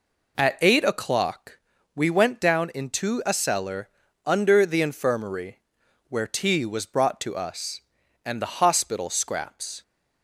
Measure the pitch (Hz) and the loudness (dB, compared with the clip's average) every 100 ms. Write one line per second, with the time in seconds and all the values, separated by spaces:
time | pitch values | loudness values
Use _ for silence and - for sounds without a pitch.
0 | _ _ _ - 135 - 175 247 - - | _ _ _ 0 0 4 4 6 2 -2
1 | - 123 87 - - - _ _ _ 143 | -2 0 0 -4 -20 -20 _ _ _ -2
2 | 156 170 233 240 175 165 170 135 135 - | 0 4 2 4 2 2 -2 -6 -6 -4
3 | 196 240 - - - 101 95 95 101 _ | -2 -2 -2 -2 0 -2 -4 -8 -10 _
4 | _ _ - 190 196 202 190 165 156 - | _ _ -2 0 4 4 4 2 0 0
5 | 131 117 107 92 90 - _ _ _ _ | -2 -2 -4 -8 -8 -16 _ _ _ _
6 | _ 120 110 - 196 180 113 110 107 135 | _ -4 -4 -2 0 0 0 -4 -2 0
7 | 131 - 120 92 87 - - - _ _ | 0 0 -8 -6 -8 -8 -10 -10 _ _
8 | _ _ 120 120 104 - 175 - - 104 | _ _ -8 -6 -6 2 4 4 -2 -6
9 | 87 - - 87 - _ - - _ _ | -4 -4 -4 -4 -6 _ -12 -12 _ _
10 | _ _ | _ _